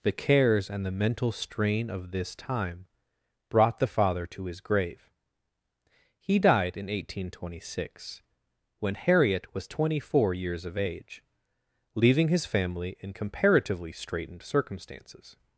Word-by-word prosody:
The - - +3
cares 120 -8 +4
and 100 -1 -6
the 95 0 -4
mental 115 +4 0
strain 110 0 -2
of 90 -1 -8
this 90 -1 -5
time 95 -8 -5 0.6
brought 110 +1 +5
the 130 - 0
father 90 -4 +2
to 95 +2 -11
his 90 -1 -8
grave; 100 -4 -2 1.1
he 200 +2 +1
died 90 - +5
in 100 -1 -8
eighteen 100 -2 -5
twenty 85 -2 -8
six, - - -13 0.6
when 100 -2 -2
Harriet 150 - +3
was 95 - -7
twenty 155 -1 -1
four 105 -6 +2
years 90 -1 -5
of 90 - -9
age, 100 -4 -5 0.7
leaving 130 +8 +5
his 175 -1 +2
family 90 -2 -2
in 95 0 -11
comparatively 100 - +2
straitened 85 +2 -8
circumstances. 140 -9 -5
100 Hz, 140 wpm, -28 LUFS, 90-115 Hz, 1.1 s, brought